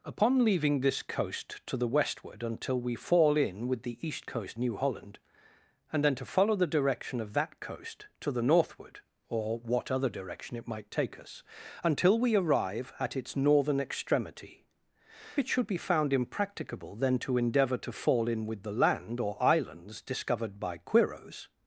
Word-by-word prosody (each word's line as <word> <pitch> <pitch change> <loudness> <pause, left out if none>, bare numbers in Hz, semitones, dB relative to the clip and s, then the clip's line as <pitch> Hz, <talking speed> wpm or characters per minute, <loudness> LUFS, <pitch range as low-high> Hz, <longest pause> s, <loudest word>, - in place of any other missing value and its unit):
Upon 250 +4 +3
leaving 150 - +3
this 135 0 +1
coast - - -5
to - - -2
the 125 0 0
Westward 145 -1 -1
until 120 +2 -2
we 120 -1 -3
fall 155 +4 +4
in 120 -5 0
with 125 -3 -2
the 120 -1 -6
East 155 - -5
coast 115 -1 -6
New 120 -2 0
Holland, 120 -5 -4 0.7
and 150 -2 +1
then 145 -3 +4
to 130 - -7
follow 200 - +3
the 180 -2 +3
direction 135 -4 0
of 105 -1 -8
that 150 +3 -1
coast 425 -2 -10
to 145 - -3
the 120 -1 -1
Northward 160 +6 +2 0.3
or 115 0 -2
what 120 +1 -2
other 130 0 +1
direction 95 +4 -8
it 115 - -10
might 110 -2 -7
take - - -2
us, - - -14 0.4
until 180 +6 +5
we 235 -2 +3
arrive 130 - +1
at - - -3
its 130 - -5
Northern 145 0 +4
extremity; 140 - -3 0.7
it 265 -2 +1
should 250 -2 +2
be 190 -5 -2
found 155 -6 +1
impracticable 190 - -3
then 130 +3 +2
to 125 0 0
Endeavour 125 +1 +3
to - - -8
fall 115 -2 +1
in 110 -2 -1
with 110 -3 -6
the 105 - -5
Land 115 +2 +1
or 105 -4 -3
Islands 100 +7 +1
discovered 115 -5 -3
by 90 -1 -4
Quiros." - - 0
130 Hz, 175 wpm, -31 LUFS, 115-150 Hz, 0.7 s, until